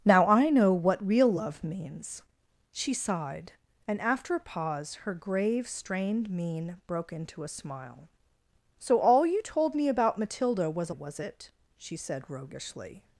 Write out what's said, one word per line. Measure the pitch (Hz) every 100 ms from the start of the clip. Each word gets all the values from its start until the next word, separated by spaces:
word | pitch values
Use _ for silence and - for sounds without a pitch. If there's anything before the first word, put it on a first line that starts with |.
"Now | 208 185 180
I | 214 302
know | 277 202
what | 180 170 185
real | 196 226 254
love | 175 160 147
means." | 160 190 139 156 - - _ _ _ _ _
She | - -
sighed, | 254 - 175 143 156 170 _ _ _ -
and | 208
after | 220 262 -
a | -
pause | - 170 160 147 151 -
her | -
grave, | 175 196 190 208 240 240
strained | - - 190 190 220 214
mien | 180 170 160 165 175 -
broke | 170 170
into | 160 160 -
a | 151 -
smile | 147 135 127 123 151 _ _ _ _ _ _ _
"So | - 247
all | 214 254 330
you | 392
told | - - 311
me | 302 285
about | 254 226 -
Matilda | 208 - 247 208 160
was | 165 170
a |
was | 143 143 -
it?" | 143 _ - _ _ _
she | - 165
said, | - 139 131
roguishly. | 135 135 131 - - 92 196 _